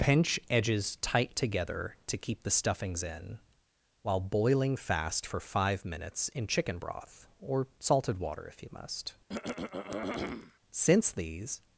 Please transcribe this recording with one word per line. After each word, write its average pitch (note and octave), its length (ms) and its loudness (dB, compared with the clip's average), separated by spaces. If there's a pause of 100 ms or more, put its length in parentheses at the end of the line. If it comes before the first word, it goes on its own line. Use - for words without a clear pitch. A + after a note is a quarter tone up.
Pinch D3 380 6 (100)
edges A2 460 2
tight - 400 2
together F2 600 -2 (120)
to - 100 -2
keep - 240 -6
the - 80 -4
stuffings F#2 540 0
in F2 340 -8 (640)
while G2 180 0
boiling B2+ 560 4
fast D#2+ 520 -2
for - 160 -4
five G2 440 0
minutes E2 520 -6
in A2 100 -2
chicken G#2 320 -2
broth - 480 -10 (140)
(or C3+ 260 -2 (140)
salted C3 400 2
water, D2+ 260 -6
if - 160 -16
you - 80 -14
must). - 440 -10 (1600)
Since - 400 4
these E2+ 500 -8 (160)